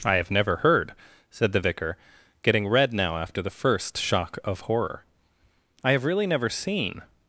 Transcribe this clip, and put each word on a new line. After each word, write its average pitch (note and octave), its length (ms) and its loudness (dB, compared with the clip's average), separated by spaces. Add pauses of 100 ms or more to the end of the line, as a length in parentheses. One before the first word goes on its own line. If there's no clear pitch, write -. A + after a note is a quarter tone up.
"I G2 120 2
have F2+ 160 0
never G2 260 2
heard," C3 380 2 (340)
said A2 220 0
the G2 100 2
Vicar, E2 380 -2 (440)
getting G#2+ 280 2
red B2+ 240 2
now F2 240 0
after E2 240 -6
the F2+ 80 -4
first - 480 -2
shock - 480 0
of F#2+ 160 -4
horror. A2+ 420 -4 (800)
"I C3 80 4
have C3+ 140 2
really F#3+ 200 0
never B2+ 220 0
seen..." F#3 540 -4 (260)